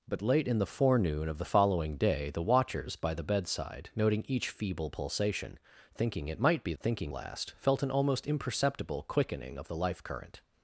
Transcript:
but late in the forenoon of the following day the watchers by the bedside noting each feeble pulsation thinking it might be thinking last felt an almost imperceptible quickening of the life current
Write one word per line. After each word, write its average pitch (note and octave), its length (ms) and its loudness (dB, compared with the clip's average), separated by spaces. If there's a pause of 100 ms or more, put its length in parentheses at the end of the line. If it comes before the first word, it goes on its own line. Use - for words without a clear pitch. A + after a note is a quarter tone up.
but G2 160 -2
late C#3+ 240 4
in A#2 100 2
the G2+ 80 4
forenoon F2 640 2
of D#2 80 -4
the D#2 120 -4
following F2+ 460 4
day D2 360 0
the E2 100 -2
watchers F2+ 540 0
by D#2+ 180 -2
the D#2+ 100 -4
bedside - 720 -4
noting G#2+ 320 2
each C3 220 -2
feeble E2 400 -2
pulsation - 720 -2 (340)
thinking F#2+ 340 -2
it D#2+ 120 -4
might D3 240 2
be E2+ 160 -2
thinking E2+ 340 -2
last - 500 -8
felt C#3 240 2
an C3+ 80 -2
almost C#3 360 0
imperceptible C3+ 760 -2
quickening C2+ 560 -2
of - 100 -10
the E2+ 80 -4
life F2 260 -2
current - 380 -10 (220)